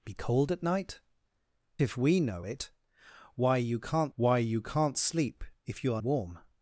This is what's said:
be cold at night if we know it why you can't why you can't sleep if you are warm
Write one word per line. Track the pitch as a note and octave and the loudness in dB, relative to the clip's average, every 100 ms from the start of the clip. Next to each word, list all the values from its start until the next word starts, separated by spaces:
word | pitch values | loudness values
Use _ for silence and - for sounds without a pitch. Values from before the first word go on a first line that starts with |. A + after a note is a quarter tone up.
be | - | -12
cold | G2 - B2 C#3+ | -6 0 2 2
at | F3+ | 0
night | E3+ F#3+ - - _ _ _ _ _ _ _ - | -2 -2 -4 -16 _ _ _ _ _ _ _ -2
if | C3 B2 | -2 2
we | C3+ F#3 | 2 4
know | C3+ F2+ | 2 -4
it | F#2 C3 - _ _ _ - - - - | -8 -10 -12 _ _ _ -20 -20 -16 0
why | B2+ B2+ | 2 2
you | A#2+ A#2 | 2 -2
can't | - D#3+ D3+ - | 0 0 0 2
why | A#2+ B2 | 4 4
you | A#2 A2+ | 2 0
can't | A2 D3+ D3+ C3+ | 0 0 0 0
sleep | - E3 C3+ - - _ - | -2 0 -2 -4 -14 _ -12
if | - | -4
you | C3 A2 | -2 0
are | |
warm | A2+ C#3+ F2+ F2 - _ | 0 -2 -2 -12 -20 _